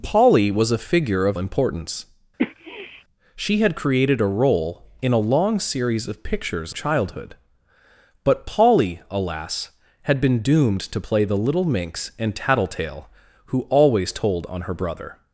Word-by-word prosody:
Polly 210 - +5
was 110 +3 +1
a 115 - +2
figure 110 - 0
of 100 -2 +1
importance. 90 -3 -3 1.3
She 210 +1 0
had 210 -6 +2
created 135 -2 +2
a 100 -1 +1
role 85 -10 +1 0.2
in 130 -1 +1
a 110 -2 +2
long 190 - +2
series 120 - -2
of 105 0 -9
pictures 85 - -5
childhood. - - -3 0.9
But - - +2
Polly, 210 - +4
alas! 85 -5 -4 0.3
had 140 -2 +1
been 125 -4 +3
doomed 135 -6 +3
to - - -6
play 105 -1 +1
the 100 0 -1
little 140 - +1
minx 95 - -3
and 110 -2 -2
tattletale 115 -10 -2 0.4
who 130 -1 -2
always 130 -9 +5
told 90 -6 -2
on 90 -1 -8
her 90 0 -6
brother. - - -7
110 Hz, 145 wpm, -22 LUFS, 95-140 Hz, 1.3 s, Polly